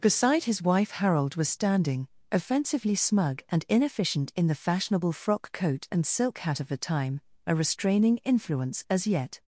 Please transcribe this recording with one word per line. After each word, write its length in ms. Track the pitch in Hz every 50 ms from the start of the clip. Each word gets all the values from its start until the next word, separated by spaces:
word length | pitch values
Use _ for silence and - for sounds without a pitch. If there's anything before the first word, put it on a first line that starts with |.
Beside 440 | - 214 - - 247 247 294 330 -
his 180 | 233 214 - 170
wife 260 | 175 180 190 208 -
Harold 460 | - - 196 196 170 147 139 139 -
was 120 | 165 160
standing, 600 | - - - 214 196 196 196 170 151 131 131 131 - - - - _
offensively 640 | - 185 - - 254 285 294 - - 254 - 208 208
smug 480 | - - - 214 202 175 143 135 - - -
and 140 | 175 165 - -
inefficient 640 | 214 233 285 285 - - 185 - - 147 139 - _
in 120 | - 175
the 80 | 160 151
fashionable 560 | - - 175 175 190 - - 208 180 175 175
frock 400 | 160 - - - 208 208 - -
coat 360 | - - 185 165 135 - - -
and 160 | - 175 156
silk 320 | - - - 240 254 - -
hat 200 | - 165 143 -
of 100 | 143 -
the 80 | 143
time, 440 | 131 - - 165 147 135 131 135 143 _ - - _ _
a 80 | - 165
restraining 640 | 160 160 - - - - 196 196 208 214 226 233 233 _
influence 580 | 254 254 220 - - 151 131 131 127 131 - - _
as 160 | 185 190 185
yet. 360 | 214 202 147 127 131 - - _ _ _ _